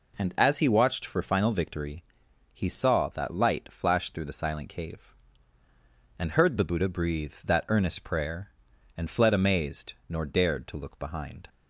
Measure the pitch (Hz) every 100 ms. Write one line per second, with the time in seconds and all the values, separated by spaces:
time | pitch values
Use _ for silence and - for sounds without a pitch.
0 | _ - 95 - 127 147 147 107 131 -
1 | - 92 - 95 107 95 78 78 73 80
2 | _ _ _ _ _ - 92 - 131 113
3 | 71 - 71 85 113 78 - - 87 90
4 | - - 73 - 78 78 71 - 80 76
5 | - _ _ _ _ _ _ _ _ _
6 | _ - 87 151 175 113 85 85 95 87
7 | 85 80 73 - - 85 - 107 90 -
8 | - 82 73 85 101 _ _ _ _ -
9 | 85 - 113 101 98 92 71 - - -
10 | _ 82 76 92 90 69 64 78 69 -
11 | 71 80 71 80 - _